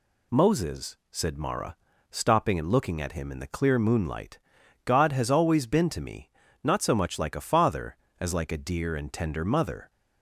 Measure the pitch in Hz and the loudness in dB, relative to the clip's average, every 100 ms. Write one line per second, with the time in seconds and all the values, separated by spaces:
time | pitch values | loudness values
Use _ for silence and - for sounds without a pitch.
0 | _ _ _ 123 196 180 82 67 - - | _ _ _ 4 4 4 -2 -6 -12 -16
1 | _ - 85 71 71 60 50 - _ _ | _ -4 -4 -2 -4 -4 -8 -12 _ _
2 | _ - - 110 - 90 78 123 - 80 | _ -2 4 4 4 -2 2 0 0 -4
3 | 69 78 69 65 69 - 139 127 107 117 | -4 -6 -8 -8 -10 0 2 4 4 2
4 | 80 57 52 - _ _ _ _ - 127 | 0 -6 -12 -20 _ _ _ _ 2 4
5 | 156 135 117 143 165 160 117 139 175 90 | 4 2 2 2 4 2 2 0 0 -2
6 | 65 52 - _ _ _ 139 196 - 117 | -8 -12 -18 _ _ _ -2 0 2 2
7 | 87 - 80 73 - 160 165 71 58 - | 0 -2 -4 -4 0 2 2 0 -10 -14
8 | _ _ 90 87 80 78 71 87 85 78 | _ _ -4 -2 -4 -6 -4 -4 -2 -4
9 | 71 - 80 78 87 147 110 55 - _ | -6 -6 -4 -2 0 0 -2 -6 -14 _
10 | _ _ | _ _